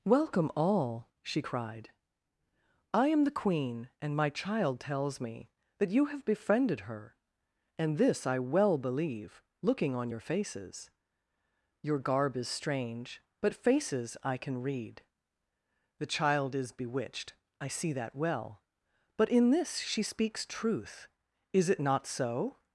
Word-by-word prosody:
"Welcome, 220 - +4
all!" 150 - +1
she 155 - -2
cried. 115 -5 -7 1.0
"I 240 +8 +6
am 305 -2 +5
the 285 - -1
Queen, 130 - -1
and 150 0 -3
my 150 0 +3
child 185 - -1
tells 140 0 -3
me 115 -2 -9 0.3
that 205 - +2
you 265 +9 +5
have 290 -2 -7
befriended 215 - +2
her; 105 0 -12 0.6
and 155 -2 0
this 245 - +4
I 130 0 +1
well 170 +8 +4
believe, 130 -3 -4 0.2
looking 175 - +1
on 120 -1 -3
your 115 -1 -6
faces. 150 - -5 0.9
Your 150 0 0
garb 135 -1 +1
is 120 -2 -3
strange, 125 -4 -4 0.2
but 210 0 +2
faces 145 - +1
I 135 -1 -1
can 125 -1 -5
read. 130 -6 -6 1.0
The 150 - -6
child 145 -4 +2
is 130 -5 -3
bewitched, 125 +1 -6 0.3
I 140 - -5
see 160 +2 -2
that 115 -3 -6
well, 140 - -3 0.6
but 220 0 +4
in 240 0 +7
this 310 +3 +3
she 220 - 0
speaks 220 +2 -1
truth. 225 0 -4 0.5
Is 190 -1 +5
it 195 - +3
not 135 -2 +2
so?" 130 - -2
145 Hz, 140 wpm, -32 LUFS, 125-205 Hz, 1.0 s, in